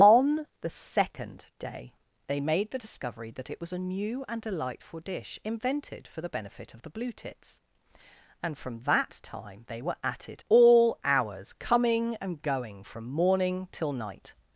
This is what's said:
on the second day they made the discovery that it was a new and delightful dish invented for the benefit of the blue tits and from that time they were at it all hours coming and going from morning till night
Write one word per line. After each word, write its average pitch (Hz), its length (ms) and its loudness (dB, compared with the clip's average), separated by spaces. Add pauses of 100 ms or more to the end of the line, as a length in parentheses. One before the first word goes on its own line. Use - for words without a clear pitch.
on 269 460 8 (140)
the 170 80 -4
second 131 800 -2 (120)
day 123 320 -10 (360)
they 143 120 -2
made 160 320 0
the 262 60 -6
discovery 117 540 -6
that - 180 -10
it - 100 -8
was 170 140 -6
a 180 60 -4
new 202 500 -4
and 226 120 -6
delightful 160 600 -6
dish 160 420 -8
invented 247 640 -4
for - 140 -8
the 170 80 -6
benefit 104 440 -8
of 117 100 -18
the 151 60 -12
blue 233 220 -6
tits - 480 -12 (840)
and 160 160 -4
from 117 260 -8
that 151 380 0
time 104 460 -12
they 117 140 -8
were 147 200 -4
at - 280 -6
it - 200 -12
all 233 560 8
hours 110 480 0
coming 233 680 0
and 180 180 -4
going 120 440 -4
from 117 260 -10
morning 185 600 2
till 147 220 -2
night 107 400 -8 (220)